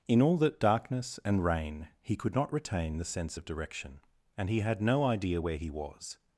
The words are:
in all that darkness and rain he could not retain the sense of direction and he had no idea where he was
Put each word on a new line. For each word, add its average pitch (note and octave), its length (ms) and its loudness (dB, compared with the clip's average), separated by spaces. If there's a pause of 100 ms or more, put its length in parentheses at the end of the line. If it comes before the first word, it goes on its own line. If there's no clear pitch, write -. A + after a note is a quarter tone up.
in A#2 140 6
all E3 160 6
that D3+ 220 2
darkness A#2 640 2
and G2+ 200 2
rain D#2+ 460 0 (120)
he G#2+ 140 -2
could F#2+ 180 -4
not - 180 0
retain E2 460 -2
the E2+ 80 -4
sense E2 320 -6
of D#2+ 100 -12
direction D2+ 560 -10 (360)
and F#2+ 120 -4
he A2 120 2
had G#2+ 200 -2
no C3 240 2
idea F#2+ 360 0
where E2 180 -2
he D#2 140 -6
was - 480 -10 (200)